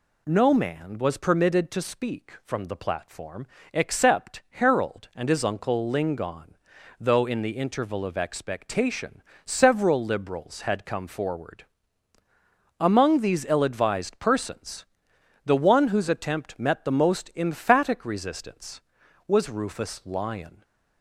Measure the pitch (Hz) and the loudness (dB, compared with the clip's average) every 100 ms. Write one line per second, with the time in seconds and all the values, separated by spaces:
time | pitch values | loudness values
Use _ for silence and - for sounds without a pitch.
0 | _ _ - 175 254 269 104 80 87 110 | _ _ 0 4 6 4 0 -6 -12 -2
1 | 131 135 - 170 175 180 165 185 - - | -2 0 0 4 4 2 -2 -6 -8 -8
2 | 247 - _ - _ 110 92 95 - 80 | -8 -8 _ -20 _ -8 -6 -6 -4 -6
3 | _ - 78 87 135 - - 156 160 - | _ -16 -14 -14 -16 -20 -8 -4 -4 2
4 | 254 - - - _ - 247 226 90 - | 4 2 -4 -20 _ 0 2 2 -2 -8
5 | - - 123 156 117 104 - 120 117 131 | -20 -8 -2 0 0 -2 -2 -2 0 -2
6 | 156 135 90 82 82 _ _ - - _ | -2 -2 -6 -10 -20 _ _ -20 -20 _
7 | 117 120 123 113 110 110 135 - 107 104 | 2 2 2 -2 -4 -4 -6 -4 -6 -4
8 | 98 92 87 - - 92 - 196 254 - | -4 -4 -6 -8 -10 -10 -6 -2 -2 -4
9 | 87 - _ - - - 254 220 196 139 | -12 -16 _ -20 -10 6 6 6 2 2
10 | 110 107 95 90 - - - 98 - 104 | 0 -4 -4 -10 -10 -8 -4 -4 -4 -8
11 | 92 - 95 85 78 - - _ _ _ | -8 -6 -6 -6 -12 -20 -20 _ _ _
12 | _ _ _ _ _ _ _ _ 170 220 | _ _ _ _ _ _ _ _ 4 6
13 | 285 311 208 175 139 151 139 117 113 95 | 6 4 2 -2 0 2 2 2 0 0
14 | 90 _ - 254 - - - - _ _ | -6 _ 0 0 -2 -14 -14 -16 _ _
15 | _ _ _ _ - 139 160 254 277 208 | _ _ _ _ 0 4 6 4 4 0
16 | 170 165 - 156 - - 127 165 - 135 | 0 -4 -2 -6 -6 -4 -2 -2 -2 2
17 | 160 180 - - 170 156 - 254 285 226 | 2 0 -8 -6 -6 -4 4 4 4 -6
18 | 120 101 92 82 - - - - _ _ | -6 -6 -6 -10 -14 -16 -18 -18 _ _
19 | _ _ - 202 165 107 104 - 107 - | _ _ 0 0 0 -6 -6 -6 -8 -8
20 | 92 92 107 107 80 87 _ _ _ _ | -8 -6 -6 -8 -12 -20 _ _ _ _